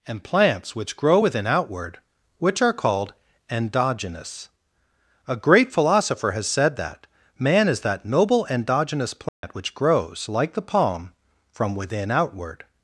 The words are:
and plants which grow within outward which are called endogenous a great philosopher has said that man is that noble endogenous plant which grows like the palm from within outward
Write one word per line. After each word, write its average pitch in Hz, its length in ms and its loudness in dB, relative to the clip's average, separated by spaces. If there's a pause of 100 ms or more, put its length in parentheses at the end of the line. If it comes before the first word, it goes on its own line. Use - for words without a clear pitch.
and 110 160 -10
plants 175 520 0
which 107 220 -8
grow 160 220 4
within 123 300 0
outward 101 520 -4 (380)
which 190 240 0
are 240 120 4
called 104 400 -2 (380)
endogenous 113 960 -4 (800)
a 131 80 -2
great 196 380 6
philosopher 160 580 2
has 104 160 -4
said 139 300 2
that 80 300 -10 (300)
man 180 300 2
is 151 140 0
that 98 240 -2
noble 202 400 2
endogenous 131 680 -2
plant - 420 -12
which - 200 -8
grows 135 540 0
like 117 260 -2
the 214 80 -4
palm 95 520 -2 (360)
from 101 260 -2
within 98 360 -6
outward 98 540 -4 (180)